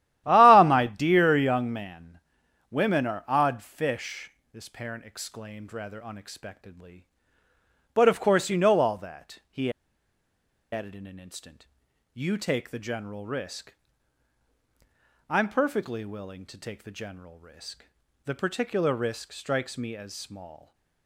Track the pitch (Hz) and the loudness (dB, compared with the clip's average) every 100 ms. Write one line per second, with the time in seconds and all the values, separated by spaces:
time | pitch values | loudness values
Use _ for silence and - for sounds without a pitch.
0 | _ _ 147 196 240 214 165 131 120 104 | _ _ 4 8 12 12 10 6 2 -2
1 | 151 180 165 147 135 123 120 113 98 85 | 4 6 6 4 2 0 -2 -6 -8 -14
2 | 85 85 _ _ _ _ _ 127 220 165 | -20 -20 _ _ _ _ _ -2 2 2
3 | 123 104 - 139 143 123 - - 156 117 | 0 -4 0 2 2 0 -14 -4 -4 -2
4 | - - - _ _ 110 - - 117 117 | -8 -14 -16 _ _ -20 -20 -12 -12 -12
5 | 110 - - 113 107 107 104 110 104 107 | -14 -14 -14 -12 -14 -14 -12 -10 -10 -12
6 | 113 104 - - 101 92 101 87 90 90 | -14 -14 -16 -16 -16 -16 -20 -20 -20 -20
7 | 90 _ _ _ _ _ _ _ _ - | _ _ _ _ _ _ _ _ _ 4
8 | 233 - 208 190 - 185 196 196 120 104 | 4 4 2 2 2 2 4 4 2 -2
9 | 90 71 - - _ - 127 - _ _ | -12 -16 -20 -20 _ -6 -6 -6 _ _
10 | _ _ _ _ _ _ _ 113 101 98 | _ _ _ _ _ _ _ -10 -10 -14
11 | 98 92 92 - 85 73 _ _ _ _ | -16 -16 -18 -18 -20 -20 _ _ _ _
12 | _ 117 156 208 - 127 - 117 107 113 | _ -8 -4 -4 -2 -4 -4 -12 -6 -8
13 | 104 104 104 135 92 - - _ _ _ | -8 -12 -8 -8 -8 -14 -18 _ _ _
14 | _ _ _ _ _ _ _ _ _ _ | _ _ _ _ _ _ _ _ _ _
15 | _ _ _ 170 214 254 285 214 190 113 | _ _ _ -2 0 0 0 -2 -4 -8
16 | 104 104 95 95 95 98 - 101 - 98 | -8 -10 -12 -14 -16 -14 -12 -12 -16 -12
17 | 107 92 90 82 82 76 - - _ _ | -12 -14 -18 -20 -20 -18 -18 -18 _ _
18 | _ _ - 139 185 - 240 196 160 123 | _ _ -10 -6 -4 -4 -4 0 0 0
19 | 117 113 - - - 135 131 - 117 110 | -2 -4 -14 -16 -4 -4 -4 -10 -10 -10
20 | 101 - - 98 87 78 - _ _ _ | -12 -14 -14 -16 -16 -20 -20 _ _ _